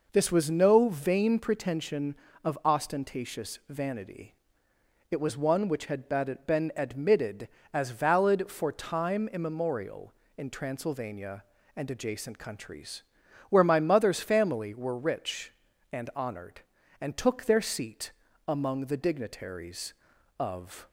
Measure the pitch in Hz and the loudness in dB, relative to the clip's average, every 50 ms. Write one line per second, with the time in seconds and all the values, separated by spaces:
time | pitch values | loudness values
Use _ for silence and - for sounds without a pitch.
0 | _ _ - 202 190 - 180 170 151 151 165 165 185 196 214 226 240 233 175 143 | _ _ 2 2 2 4 2 2 2 2 4 6 8 10 10 8 8 6 0 -2
1 | 143 185 180 196 208 220 226 226 - - 214 220 - 185 165 160 - - 156 143 | 0 2 2 4 4 4 2 2 2 0 -2 0 0 -2 -2 -2 -4 -4 -4 -4
2 | 143 143 143 - - - _ - - 160 143 - - 156 151 143 - - - 143 | -4 -4 -6 -8 -18 -20 _ -6 -4 -4 -4 0 2 2 2 2 0 -4 -6 -6
3 | 135 - - 131 123 - - 127 107 - - - _ - 143 139 139 139 127 110 | -6 -6 -6 -8 -8 -6 -8 -10 -10 -10 -12 -14 _ -12 -6 -4 -4 -4 -4 -6
4 | 98 - - - - 107 _ _ _ _ _ _ _ _ _ _ _ _ _ _ | -10 -12 -14 -18 -18 -20 _ _ _ _ _ _ _ _ _ _ _ _ _ _
5 | _ _ 175 147 151 156 117 143 147 156 165 190 214 190 156 143 - - 147 135 | _ _ -4 -2 -2 -2 -2 0 2 4 4 4 4 0 0 -2 -2 -6 -6 -6
6 | 127 _ 143 139 139 131 127 - _ - 160 156 160 156 - - 143 123 123 135 | -4 _ -2 -2 0 -2 -6 -6 _ 0 0 2 0 -2 -2 -4 -6 -4 -6 -4
7 | 147 185 214 175 127 104 101 101 117 - _ _ _ _ - 147 139 123 120 107 | 4 4 4 4 4 -4 -6 -10 -16 -18 _ _ _ _ -4 -4 -4 -4 -4 0
8 | 147 151 170 185 196 202 202 185 190 - - - 170 147 - - - - 175 165 | 2 4 4 6 6 4 2 2 0 -8 -6 -4 -4 -4 -4 -6 -10 -6 -4 -2
9 | 165 175 196 208 214 214 - 175 165 160 160 160 170 165 143 110 95 104 - 50 | -2 -2 -2 -2 -4 -4 -4 -4 -4 -4 -4 -2 -2 -2 -2 -4 -6 -8 -12 -14
10 | 95 95 _ _ _ _ _ - 139 131 - - 147 135 135 131 - 165 143 131 | -16 -18 _ _ _ _ _ -10 -10 -10 -8 -8 -6 -6 -6 -4 -6 -6 -6 -4
11 | 117 107 104 101 98 98 98 98 - _ _ _ _ _ _ - 143 131 131 113 | -8 -8 -8 -8 -8 -10 -10 -12 -14 _ _ _ _ _ _ -8 -8 -8 -8 -6
12 | - 113 107 107 - 123 110 - - 120 104 101 - - 85 76 - - - - | -6 -6 -6 -6 -10 -12 -12 -12 -12 -14 -14 -14 -14 -14 -14 -14 -14 -14 -16 -16
13 | _ _ _ _ _ _ - - - _ 202 196 180 170 165 160 156 160 190 220 | _ _ _ _ _ _ -20 -20 -4 _ 8 8 8 8 6 4 6 6 6 6
14 | - 202 160 - - - 214 220 214 180 139 110 107 104 104 120 123 127 123 120 | 6 4 2 0 0 2 4 4 4 4 0 -2 -4 -8 -8 -4 -4 -4 -4 -2
15 | 131 160 131 - - - - - - - _ _ _ _ _ _ _ _ - 123 | -2 -2 -2 -2 -6 -8 -8 -8 -12 -14 _ _ _ _ _ _ _ _ -8 -8
16 | 120 - - 139 131 127 101 87 90 95 _ - _ _ _ _ _ _ _ _ | -8 -8 -6 -6 -6 -6 -6 -10 -14 -16 _ -20 _ _ _ _ _ _ _ _
17 | 139 143 139 - - 247 247 254 - - 220 220 208 - - - 135 113 107 _ | -8 -8 -8 2 2 2 2 2 2 2 2 4 2 -2 -6 -6 -6 -8 -10 _
18 | - - - _ _ _ _ _ _ - 151 143 139 135 131 135 135 131 147 135 | -14 -14 -14 _ _ _ _ _ _ -2 -2 0 0 -2 -2 -4 -2 -4 -4 0
19 | - 175 160 143 113 101 - - - 95 92 87 85 87 85 - - - - _ | 0 -2 -2 -2 -6 -8 -8 -10 -10 -10 -8 -10 -10 -10 -10 -12 -12 -12 -14 _
20 | _ _ _ _ _ _ _ - 135 104 92 90 90 92 - - - _ | _ _ _ _ _ _ _ -6 -6 -6 -6 -8 -10 -14 -18 -20 -20 _